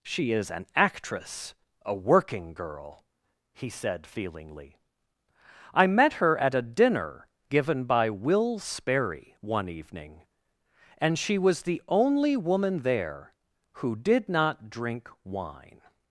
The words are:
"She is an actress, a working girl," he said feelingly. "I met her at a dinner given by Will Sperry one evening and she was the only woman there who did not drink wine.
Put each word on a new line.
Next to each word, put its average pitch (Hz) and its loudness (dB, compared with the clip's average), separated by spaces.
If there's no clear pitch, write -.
"She 131 -2
is 107 0
an 87 -8
actress, - -2
a 104 -2
working 98 2
girl," 73 -12
he 127 -10
said 92 -6
feelingly. 78 -12
"I 185 6
met 240 4
her 160 2
at 135 0
a 127 2
dinner 117 0
given 139 2
by 117 4
Will 196 0
Sperry 127 -4
one 104 -2
evening 80 -12
and 160 2
she 202 0
was 185 2
the 175 -2
only 285 2
woman 190 0
there 92 -2
who 117 -4
did 202 2
not 156 0
drink 117 -6
wine. 85 -10